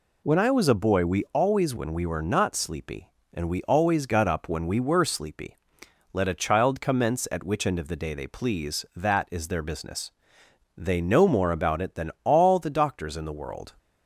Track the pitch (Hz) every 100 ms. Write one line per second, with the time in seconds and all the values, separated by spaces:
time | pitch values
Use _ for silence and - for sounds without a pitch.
0 | _ _ 143 165 233 269 165 104 110 95
1 | 87 98 - 143 185 208 165 120 69 82
2 | 85 80 78 151 208 - - 78 - 53
3 | - _ _ - 85 90 - 139 165 160
4 | 135 107 101 80 - 82 82 107 127 175
5 | 165 - 78 - - _ _ _ - _
6 | _ 92 95 92 - 107 127 131 - 127
7 | 117 123 - 87 87 104 104 87 73 80
8 | 80 71 65 - 123 90 73 - - -
9 | 101 101 - 87 82 87 78 78 - -
10 | - _ _ _ - _ _ - 85 87
11 | 87 127 196 113 90 82 82 78 92 -
12 | 80 - 113 156 185 185 160 143 147 -
13 | 78 78 78 76 67 50 - _ _ _